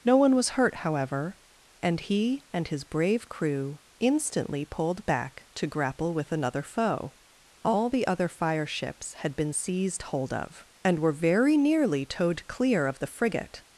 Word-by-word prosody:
No 250 +2 +8
one 275 -1 +7
was 250 -1 +4
hurt, 245 -4 +3
however, 150 +2 -2 0.4
and 170 -1 +1
he 220 - 0
and 170 -3 -2
his 150 -3 -5
brave 175 +11 0
crew 145 -2 -3 0.2
instantly 250 - +1
pulled 175 +6 -3
back 145 -4 -2
to 175 - -2
grapple 150 +3 -2
with 155 -1 -4
another 140 -3 -1
foe. 225 +7 -2 0.5
All 225 +1 +3
the 255 -2 +1
other 185 -1 +1
fire 160 -2 -1
ships 150 - -6
had 155 -4 -5
been 150 0 -1
seized 185 +4 -1
hold 135 -3 -4
of - - -7 0.2
and 180 -3 +4
were 160 0 +4
very 180 - +4
nearly 285 - +4
towed 175 +2 -1
clear 245 - +2
of 135 0 -4
the 140 - -4
frigate. 235 +9 -3
170 Hz, 165 wpm, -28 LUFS, 150-230 Hz, 0.5 s, No